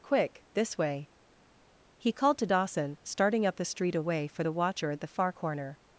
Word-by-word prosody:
"Quick, 285 Hz, +1 st, +1 dB
this 215 Hz, +2 st, 0 dB
way!" 145 Hz, -3 st, -2 dB, 0.9 s
he 235 Hz, -, +2 dB
called 280 Hz, +5 st, +4 dB
to 225 Hz, -, +1 dB
Dawson, 185 Hz, -7 st, +1 dB
starting 205 Hz, +2 st, +3 dB
up 185 Hz, -, +1 dB
the 180 Hz, -, -2 dB
street 180 Hz, -1 st, -1 dB
away 160 Hz, -2 st, 0 dB
for 165 Hz, +3 st, -4 dB
the 160 Hz, -1 st, +1 dB
watcher 175 Hz, -2 st, 0 dB
at 145 Hz, -, -5 dB
the 160 Hz, -, -7 dB
far 185 Hz, +2 st, 0 dB
corner. 150 Hz, -6 st, -5 dB
175 Hz, 190 wpm, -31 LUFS, 155-195 Hz, 0.9 s, called